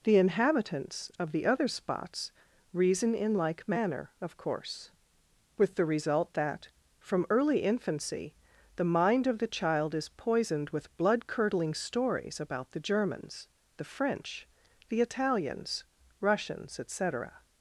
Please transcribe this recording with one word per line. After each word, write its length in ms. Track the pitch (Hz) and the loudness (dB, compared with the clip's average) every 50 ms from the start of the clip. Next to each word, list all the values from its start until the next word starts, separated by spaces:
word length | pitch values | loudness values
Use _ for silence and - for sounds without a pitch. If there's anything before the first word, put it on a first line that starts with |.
| - | 6
The 140 | 220 214 | 6 6
inhabitants 920 | 190 185 190 165 202 233 277 320 262 - - 175 139 135 - - - - - - - | 8 6 6 4 4 2 4 4 2 0 -2 -4 -6 -6 -8 -10 -12 -12 -14 -6 -6
of 120 | 180 156 | -6 -2
the 140 | 151 160 - | -2 0 2
other 220 | 208 262 - 302 | 2 2 2 2
spots 640 | 233 - - _ - 127 - - - - - - - _ _ _ _ _ _ _ _ - | -2 -2 -6 _ -4 -4 -4 -6 -8 -10 -10 -10 -10 _ _ _ _ _ _ _ _ 0
reason 400 | 175 185 180 190 185 240 226 226 | 2 4 4 4 4 2 0 2
in 220 | - 208 220 214 | 2 0 2 2
like 340 | 190 165 160 165 - - | 2 2 0 -2 -4 -4
manner, 440 | - 190 233 226 180 143 - 147 - _ _ | -2 0 0 0 0 -2 -4 -8 -10 _ _
of 160 | 185 165 - | -10 -10 -10
course, 540 | - - 160 123 - - - - - - - _ _ _ _ _ _ _ _ _ _ _ _ _ | -8 -4 -4 -4 -4 -6 -10 -12 -12 -14 -20 _ _ _ _ _ _ _ _ _ _ _ _ _
with 180 | - 208 185 - | 2 2 2 4
the 80 | - 175 | 0 2
result 500 | 156 156 151 147 156 147 151 175 - - | 2 2 0 0 2 2 2 0 0 -2
that, 360 | 160 151 147 - - - - _ _ _ _ _ _ | -2 -2 -2 -2 -6 -12 -20 _ _ _ _ _ _
from 260 | - - 202 175 170 - | -6 -2 0 0 2 2
early 340 | 208 240 285 302 277 - - | 2 4 4 4 2 2 2
infancy, 720 | 190 226 247 - - 156 147 - - - - - 151 _ _ _ _ _ _ _ _ _ | 2 0 0 0 -4 -4 -4 -4 -6 -8 -8 -10 -12 _ _ _ _ _ _ _ _ _
the 100 | - 175 | -2 0
mind 400 | 170 170 170 175 196 233 262 247 | 2 4 4 6 6 4 4 2
of 140 | 262 226 208 | 0 0 0
the 80 | - | -4
child 480 | 151 - - 196 160 160 151 151 156 156 | -4 -4 -2 0 2 2 2 0 0 -2
is 140 | 156 151 - | -4 -6 -6
poisoned 600 | _ - - 233 226 233 226 - 160 147 147 147 | _ -8 -2 0 2 2 2 0 -2 -2 -2 -4
with 260 | - 151 - - _ | -6 -8 -8 -8 _
blood 280 | - 165 190 226 233 - | 0 2 2 2 2 -2
curdling 480 | - - - 214 208 208 180 165 156 156 | -6 -2 0 0 0 2 0 0 -2 -4
stories 680 | - - - - 240 254 254 180 - - - - - | -6 -8 -4 -4 -2 0 0 -2 -2 -4 -8 -10 -10
about 340 | 151 - 147 127 131 _ - | -8 -6 -6 -8 -8 _ -10
the 60 | 165 | -8
Germans, 680 | 147 - 202 208 208 180 - - - - - - - _ _ _ _ _ _ | -2 0 0 0 0 0 -4 -6 -10 -16 -16 -18 -18 _ _ _ _ _ _
the 80 | - 156 | -12 -12
French, 600 | - - - 269 277 - - - - - - - _ _ _ _ _ _ _ - _ | -12 -4 -2 -2 -2 -2 -4 -6 -12 -12 -12 -14 _ _ _ _ _ _ _ -8 _
the 120 | 226 226 | 0 0
Italians, 840 | 240 233 - 247 262 269 262 208 156 127 - - - - - - - _ _ _ - _ _ _ | 0 0 0 -2 0 0 0 0 0 -4 -6 -8 -8 -8 -8 -8 -10 _ _ _ -20 _ _ _
Russians, 580 | 196 202 208 208 - - - - - 147 - - | 2 2 2 2 0 -8 -10 -10 -10 -12 -10 -12
et 120 | 123 - | -10 -10
cetera. 500 | - - 190 175 139 120 - - - - _ _ _ _ | -4 -2 -2 -2 -2 -4 -8 -8 -12 -20 _ _ _ _